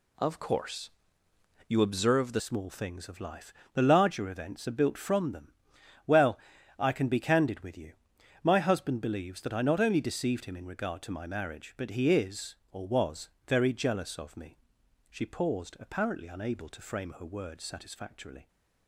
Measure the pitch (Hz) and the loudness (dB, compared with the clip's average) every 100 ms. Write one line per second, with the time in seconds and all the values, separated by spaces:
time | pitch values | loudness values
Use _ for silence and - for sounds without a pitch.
0 | _ _ 151 165 - - - - - _ | _ _ -4 -2 -2 -2 -2 -12 -12 _
1 | _ _ _ _ _ _ _ 110 104 95 | _ _ _ _ _ _ _ 4 4 4
2 | 110 135 123 117 - 110 95 - 98 87 | 4 4 2 -4 -2 -6 -6 -6 -6 -6
3 | 85 90 90 78 - - - - 131 165 | -14 -10 -10 -10 -18 -20 -6 2 6 8
4 | 196 - 95 90 87 104 - 120 143 - | 6 0 -6 -6 -10 -8 -8 2 0 0
5 | - 202 165 85 73 _ _ _ - - | -2 -2 0 -6 -12 _ _ _ -20 -14
6 | - 156 135 101 - - - - 135 - | 6 8 8 4 -14 -20 -20 -2 0 2
7 | 131 123 - 165 143 101 92 87 78 - | 2 2 4 4 4 0 -10 -12 -16 -18
8 | _ _ - - 160 190 170 185 - 123 | _ _ -20 -2 4 4 4 2 0 -2
9 | 117 104 90 92 120 110 127 170 226 180 | -2 -2 -4 -8 -6 0 2 2 4 2
10 | 120 - 127 123 - 90 90 92 98 85 | 0 -2 -2 -2 -4 -10 -10 -6 -6 -6
11 | - 85 85 98 92 76 - - 120 117 | -6 -8 -6 -6 -6 -8 -14 -10 -6 0
12 | 135 175 95 101 - - _ 98 92 123 | 4 4 2 -8 -12 -16 _ -10 0 2
13 | 87 78 - _ - 127 127 117 131 101 | 2 -4 -18 _ 0 2 2 2 -2 -2
14 | 87 - 73 - - _ _ _ _ _ | -6 -10 -12 -14 -16 _ _ _ _ _
15 | _ - 113 - 175 101 85 - - - | _ -8 -8 -4 -2 -2 -8 -16 -10 -4
16 | 226 - 85 90 113 117 78 - - 104 | -4 -4 -10 -8 -6 -6 -8 -16 -8 -6
17 | 92 - 85 101 90 78 - 90 - - | -6 -10 -10 -8 -8 -12 -12 -12 -14 -14
18 | 104 - 76 65 - _ _ _ | -14 -14 -16 -16 -20 _ _ _